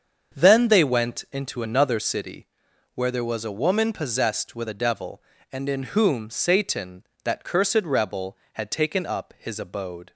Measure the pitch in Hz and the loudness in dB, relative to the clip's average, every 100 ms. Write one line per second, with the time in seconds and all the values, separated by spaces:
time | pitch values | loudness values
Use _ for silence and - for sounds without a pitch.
0 | _ _ _ 139 180 226 240 208 143 123 | _ _ _ 6 8 8 6 6 6 2
1 | 120 - - 139 139 123 113 123 139 110 | 0 -4 -8 -6 -6 -4 0 2 2 2
2 | - 107 95 92 - _ _ _ _ - | -2 -4 -6 -14 -18 _ _ _ _ -4
3 | 123 123 117 113 110 101 151 208 220 214 | -2 0 -2 -4 -4 -2 0 2 -2 -2
4 | 143 117 117 - - 117 113 104 120 113 | -4 0 0 -2 -8 -8 -8 -2 -2 -2
5 | 92 98 _ _ _ 135 139 135 127 214 | -8 -12 _ _ _ -6 -4 -4 0 2
6 | 214 123 107 - - 196 202 113 92 92 | 2 2 -4 -4 0 0 0 -6 -8 -14
7 | _ _ - - - 175 196 220 175 127 | _ _ -4 -4 -2 0 2 0 2 0
8 | 107 98 92 - _ - 107 - 156 190 | 0 -4 -8 -10 _ -10 -8 -2 -2 -2
9 | 175 104 - - - 104 92 101 92 87 | -4 -6 -6 -12 -10 -8 -8 -8 -8 -10
10 | 85 | -14